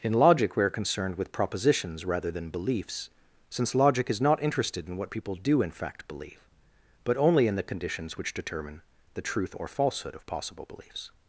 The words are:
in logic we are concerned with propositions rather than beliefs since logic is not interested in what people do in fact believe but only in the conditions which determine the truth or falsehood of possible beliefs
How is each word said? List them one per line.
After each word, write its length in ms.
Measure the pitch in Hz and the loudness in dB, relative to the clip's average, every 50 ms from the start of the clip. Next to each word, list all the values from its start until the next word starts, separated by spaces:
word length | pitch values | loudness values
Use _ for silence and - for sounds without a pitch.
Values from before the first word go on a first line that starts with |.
| - | 0
in 100 | 110 110 | 2 4
logic 420 | 117 135 170 170 143 117 92 - | 8 8 8 8 6 4 2 4
we 80 | 107 101 | 4 2
are 80 | 98 | 2
concerned 440 | - 113 104 - - - 95 95 90 | 2 -2 -4 -2 -2 -2 -2 -4 -2
with 160 | 87 92 - | -4 -4 -4
propositions 720 | - - 101 90 90 95 101 143 143 - - 87 80 80 87 | 0 -2 -2 0 -2 2 4 4 4 4 0 -6 -8 -6 -2
rather 260 | 90 87 90 85 85 | -2 -2 0 -2 -4
than 180 | 82 85 82 80 | -4 -4 -8 -6
beliefs 600 | 78 87 90 123 131 101 87 - - - - - _ _ _ _ _ _ _ _ | -6 -4 -2 -2 -2 -2 -4 -6 -10 -10 -12 -12 _ _ _ _ _ _ _ _
since 240 | - - 123 - - | -4 -2 -2 0 4
logic 340 | 127 135 143 131 123 123 - | 6 6 6 6 4 -2 -2
is 100 | 110 104 | -2 0
not 220 | 131 147 156 - | 2 2 2 2
interested 460 | 143 151 143 - 117 - - 92 78 | 0 -2 0 0 -2 -2 -4 -8 -8
in 100 | 85 90 | -8 -6
what 140 | 92 101 - | -6 -6 -6
people 240 | - 110 - 101 95 | -8 -8 -6 -6 -8
do 260 | 90 98 139 151 135 | -4 0 2 4 4
in 100 | 101 82 | 2 0
fact 380 | - - 90 73 - - - - | -2 -6 -8 -8 -8 -12 -14 -14
believe 300 | 73 71 73 76 - - _ _ _ _ _ _ _ _ _ _ _ _ _ | -12 -12 -12 -14 -14 -20 _ _ _ _ _ _ _ _ _ _ _ _ _
but 140 | 120 123 135 | 0 2 4
only 280 | 143 165 175 151 120 | 4 6 6 6 6
in 100 | 107 101 | 4 4
the 60 | 98 | 0
conditions 540 | - - 101 87 87 85 - - 82 80 - | -2 -4 -6 -6 -4 -6 -6 -6 -8 -10 -8
which 160 | - 92 - | -8 -8 -6
determine 480 | - - - - - 78 76 73 76 80 - _ _ _ _ _ | -6 -6 -8 -6 -6 -6 -8 -8 -12 -16 -18 _ _ _ _ _
the 80 | _ - | _ -8
truth 340 | - - - 113 92 - - - | -6 -4 -2 -2 -2 -2 -4 -8
or 100 | 85 - | -10 -8
falsehood 460 | - - 139 135 - - - - - | -2 0 0 0 0 -4 -10 -10 -12
of 120 | - - | -12 -10
possible 380 | - 90 76 - - - - - | -6 -6 -6 -6 -8 -12 -12 -14
beliefs 440 | - - - - - - - - - _ _ _ | -14 -14 -18 -18 -16 -14 -14 -14 -14 _ _ _